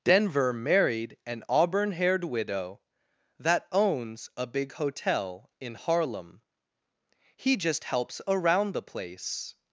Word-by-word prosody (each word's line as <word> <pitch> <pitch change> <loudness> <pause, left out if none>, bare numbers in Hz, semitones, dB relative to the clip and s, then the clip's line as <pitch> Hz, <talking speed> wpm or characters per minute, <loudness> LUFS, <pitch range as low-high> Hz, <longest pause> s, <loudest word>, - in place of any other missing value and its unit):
"Denver 175 -9 +5
married 115 -2 +2
an 120 -2 -6
auburn 200 +4 +3
haired 180 0 +2
widow 100 - -4 0.6
that 170 +2 +2
owns 130 - +1
a 125 0 -3
big 140 +3 -3
hotel 105 - -3
in 120 -3 -9
Harlem. 120 - -2 0.9
He 265 0 +2
just 165 - -1
helps 125 -1 -3
around 195 +1 +3
the - - -3
place." 90 +1 -7
140 Hz, 115 wpm, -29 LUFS, 115-180 Hz, 0.9 s, Denver